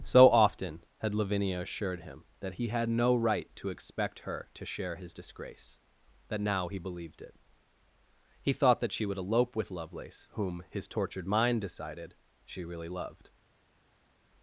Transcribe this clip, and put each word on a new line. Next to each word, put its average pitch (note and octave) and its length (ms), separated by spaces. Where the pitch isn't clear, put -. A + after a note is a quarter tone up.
So B2+ 260
often G2 540
had G#2+ 160
Lavinia G2+ 480
assured F2+ 400
him D2+ 220
that F#2 160
he A#2 140
had A#2 200
no A#2+ 240
right A2 420
to - 140
expect - 500
her E2+ 360
to F#2+ 100
share F2+ 300
his F2 180
disgrace, - 680
that G#2+ 100
now G2 300
he F#2+ 100
believed E2+ 420
it. - 140
He C#3 120
thought B2+ 260
that A2+ 140
she A2 120
would G2 120
elope A2 400
with G#2+ 140
Lovelace, E2 640
whom, F2+ 360
his G2 180
tortured F#2+ 400
mind A2+ 340
decided, E2 540
she - 180
really E2+ 260
loved. F2+ 420